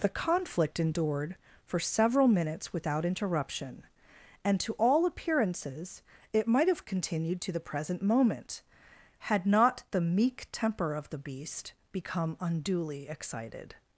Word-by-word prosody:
The 200 - +3
conflict 330 - 0
endured 155 0 -1 0.3
for 175 - -2
several 230 +9 +4
minutes 170 -8 +1
without 155 -2 -1
interruption, 170 -8 -3 0.6
and 200 -1 +3
to 220 - -2
all 270 +11 +5
appearances 185 - -2 0.3
it 220 +1 +2
might 265 +10 +5
have 360 - 0
continued 175 -2 -2
to 190 - -3
the 170 - -2
present 160 +3 -5
moment, 230 +4 +2 0.6
had 205 -4 +1
not 235 +5 +5
the 190 - +2
meek 200 +9 +1
temper 200 -9 -1
of 150 -1 -7
the 155 - -7
beast 140 +2 -9 0.2
become 165 -3 -3
unduly 165 -4 -3
excited. 115 -7 -9
180 Hz, 135 wpm, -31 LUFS, 155-220 Hz, 0.6 s, all